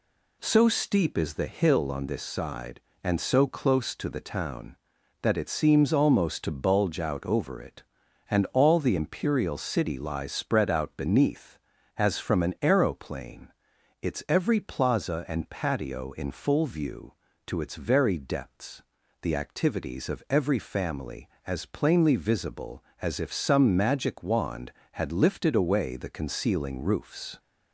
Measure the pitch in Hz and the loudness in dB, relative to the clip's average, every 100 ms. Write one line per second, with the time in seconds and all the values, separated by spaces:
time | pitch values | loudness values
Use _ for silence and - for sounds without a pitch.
0 | _ _ _ _ - 214 233 - - 202 | _ _ _ _ 2 6 6 2 0 0
1 | 185 - 78 - 73 - 160 123 71 69 | 2 0 -2 -2 -6 0 2 4 2 -4
2 | 69 69 - - 78 60 60 60 _ _ | -4 -6 -6 -6 -6 -6 -10 -14 _ _
3 | 92 87 - 127 139 - 139 131 - - | -2 -2 2 2 2 0 2 2 0 -6
4 | 82 - - 104 80 60 55 - _ _ | -6 -6 -6 -4 -4 -6 -12 -18 _ _
5 | _ _ 113 87 76 - 151 151 143 151 | _ _ 0 0 -2 0 6 6 6 4
6 | 151 117 82 - - 71 95 98 98 78 | 4 4 2 -2 -6 0 2 4 2 -2
7 | 80 71 - 110 71 60 60 - _ _ | -4 -4 0 -2 -2 -10 -12 -18 _ _
8 | _ _ _ 101 98 131 147 170 139 90 | _ _ _ 0 2 4 4 4 2 2
9 | 76 - 147 143 90 73 - - 147 65 | -2 -2 0 2 0 -2 -2 -2 -2 -4
10 | 73 71 69 - - 110 101 82 76 - | -4 -6 -6 -8 2 2 4 2 -2 -4
11 | 73 110 143 - - _ _ _ _ - | 2 4 4 0 -20 _ _ _ _ -2
12 | 104 - - 101 87 - 147 190 110 69 | 0 0 0 2 2 0 2 4 2 -2
13 | - 69 60 57 - _ _ _ _ _ | -10 -10 -10 -16 -20 _ _ _ _ _
14 | 92 - - 180 180 220 - - 127 113 | -6 -6 0 0 2 -2 -2 -2 2 2
15 | 90 82 85 82 80 - 147 127 71 64 | -2 -6 -4 -4 -4 -4 -4 -2 -4 -6
16 | 65 67 71 - - 147 151 78 69 55 | -8 -6 -6 -4 0 0 0 -4 -6 -8
17 | 57 _ _ _ - 87 73 - 71 135 | -16 _ _ _ -6 -4 -4 -6 0 2
18 | 123 82 67 78 - _ - - _ _ | 2 0 -4 -6 -6 _ -20 -20 _ _
19 | _ _ 85 73 71 - 156 104 67 65 | _ _ -2 -2 -4 -2 -2 -2 -6 -8
20 | - 69 - 143 135 123 - 101 87 71 | -6 -8 0 0 2 -2 -2 -4 -2 -4
21 | 62 57 - _ - 90 - - 143 175 | -8 -12 -18 _ -6 -6 -6 -2 2 4
22 | 156 117 78 107 80 60 58 62 _ _ | 4 2 0 -2 -2 -8 -10 -12 _ _
23 | 90 78 80 - - 139 127 92 107 139 | -4 -4 -6 -4 2 4 6 4 2 0
24 | 131 - 90 113 71 57 64 _ _ - | -4 -6 -2 -2 -2 -6 -12 _ _ -6
25 | 76 85 160 - 170 117 87 101 73 64 | -2 2 2 2 0 2 2 0 0 -6
26 | - - 78 - 120 90 69 65 80 98 | -10 -6 -6 -2 0 0 -2 -4 -2 -2
27 | - - - - _ _ _ | -4 -16 -14 -16 _ _ _